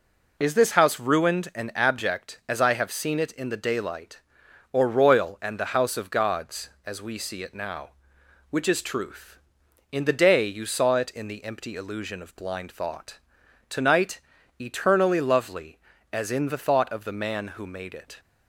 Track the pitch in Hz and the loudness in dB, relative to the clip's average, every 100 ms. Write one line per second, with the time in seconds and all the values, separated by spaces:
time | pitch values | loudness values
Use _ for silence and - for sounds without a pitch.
0 | _ _ _ _ 147 156 151 - 156 - | _ _ _ _ 0 4 4 6 4 2
1 | 123 156 170 175 170 - 113 - 127 123 | 2 4 4 0 -4 -8 -6 2 0 2
2 | 107 90 - - - 117 123 120 110 - | -2 -2 -8 -18 -8 0 2 2 -2 -4
3 | 156 151 160 - 127 113 117 117 98 82 | -4 -2 -4 -6 -8 -4 -2 -2 -4 -8
4 | 85 - _ _ _ - _ 131 127 117 | -14 -20 _ _ _ -20 _ 2 4 6
5 | 143 123 87 98 107 104 101 127 123 - | 8 8 4 -6 -8 -6 -2 0 0 -2
6 | 101 117 107 85 82 - - _ - 98 | -4 0 0 -2 -6 -14 -14 _ -14 -10
7 | 107 110 - 98 92 101 101 82 71 _ | -10 -10 -10 -10 -10 -10 -10 -10 -12 _
8 | _ _ _ _ _ 156 160 170 - 123 | _ _ _ _ _ -2 0 -2 -2 -6
9 | 90 - - - _ _ _ _ _ 139 | -6 -12 -20 -20 _ _ _ _ _ -2
10 | 143 139 180 165 107 101 110 - 127 127 | 0 6 6 6 2 -6 -8 2 4 4
11 | 127 117 107 104 110 113 120 92 95 104 | -2 -8 -10 -10 -10 -10 -10 -10 -8 -8
12 | 98 95 85 - 92 92 90 - 87 80 | -8 -10 -14 -10 -8 -6 -8 -8 -8 -8
13 | - - _ _ _ _ _ - 135 160 | -16 -20 _ _ _ _ _ 0 2 4
14 | 190 - _ _ _ _ 120 - 185 190 | 2 -6 _ _ _ _ -12 -2 2 4
15 | 185 175 131 127 120 92 80 _ _ _ | 4 2 4 2 2 -12 -14 _ _ _
16 | _ 110 107 127 143 147 - 135 127 113 | _ -6 -2 -2 -2 -2 2 2 2 -4
17 | 107 101 107 110 101 95 95 92 92 87 | -6 -6 -4 -4 -8 -10 -12 -10 -12 -14
18 | - - _ _ | -18 -20 _ _